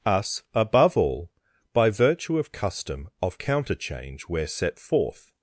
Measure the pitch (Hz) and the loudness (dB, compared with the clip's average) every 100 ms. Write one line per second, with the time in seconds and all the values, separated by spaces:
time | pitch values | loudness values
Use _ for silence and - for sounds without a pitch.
0 | 110 98 - - _ 117 110 123 170 139 | 2 0 0 -8 _ -2 4 4 4 4
1 | 76 64 87 _ _ _ _ 120 113 101 | 0 -2 -10 _ _ _ _ 2 2 4
2 | 127 170 - 160 147 - 98 - - 69 | 2 2 -2 -2 -2 -4 -4 -4 -10 -10
3 | 71 _ 92 - - 143 139 - - 65 | -10 _ -4 -4 -2 -2 -2 -6 -6 -10
4 | 67 67 - 82 76 - 87 - - 151 | -12 -14 -6 -4 -4 -2 -4 -4 -2 0
5 | 71 - _ _ | 0 -6 _ _